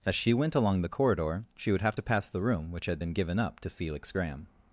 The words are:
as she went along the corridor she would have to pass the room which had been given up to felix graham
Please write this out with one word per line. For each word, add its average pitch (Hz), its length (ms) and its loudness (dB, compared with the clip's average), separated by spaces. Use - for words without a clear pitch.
as 95 100 0
she - 180 2
went 147 220 2
along 101 260 4
the 85 80 -2
corridor 92 560 0
she - 160 -2
would 92 100 4
have 110 160 0
to 107 80 -4
pass 107 260 0
the 90 120 -4
room 87 300 -2
which 85 160 -6
had 82 140 -2
been 85 140 -2
given 90 260 0
up 110 220 -2
to 87 100 -6
felix 78 420 -6
graham 80 380 -4